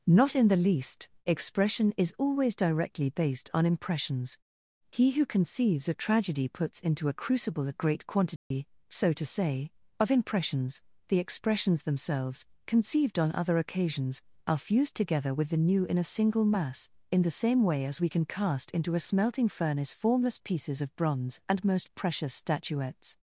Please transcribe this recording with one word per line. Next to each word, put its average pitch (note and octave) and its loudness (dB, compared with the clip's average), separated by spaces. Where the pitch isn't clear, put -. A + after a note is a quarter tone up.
Not A3+ 6
in B3+ 6
the G3 6
least: F3 0
expression G#3 0
is F3+ 0
always C#4 0
directly D#3+ 0
based C#3+ -2
on E3 2
impressions. C#3+ -2
He C4 4
who C#4 0
conceives F#3 0
a E3 -2
tragedy E3 0
puts - -4
into D#3 0
a C#3+ 0
crucible D#3+ -2
a C#3+ -6
great D#3 -2
quantity, D#3 -2
so - 2
to D3+ -2
say, C#3+ -2
of G#3+ 2
impressions: D#3+ 0
the F#3 2
expressions F#3 0
themselves, C3+ -4
conceived A#3 2
on D#3+ 2
other E3+ 2
occasions, D3+ -2
are D#3 2
fused B3 0
together C#3+ 0
with D3+ 0
the D#3+ 0
new F#3 2
in F3+ 0
a E3+ 0
single A3 2
mass, F#3 -2
in F#3 4
the E3+ 0
same B3 2
way D3 2
as C#3+ -4
we F3 2
can D#3+ 0
cast F3 -4
into E3 -2
a E3+ 0
smelting G#3+ 0
furnace C#3+ -2
formless B3 0
pieces D3+ -4
of C#3+ -6
bronze C3 -2
and F#3+ -2
most F#3+ 0
precious D#3+ -4
statuettes. - -4